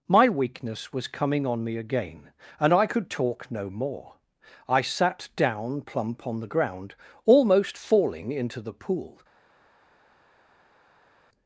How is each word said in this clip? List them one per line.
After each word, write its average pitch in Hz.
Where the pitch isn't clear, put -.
My 220
weakness 131
was 127
coming 143
on 120
me 113
again 110
and 156
I 208
could 214
talk -
no 101
more. 117
I 131
sat -
down 127
plump 117
on 113
the 113
ground, 98
almost 214
falling 113
into 123
the 107
pool. -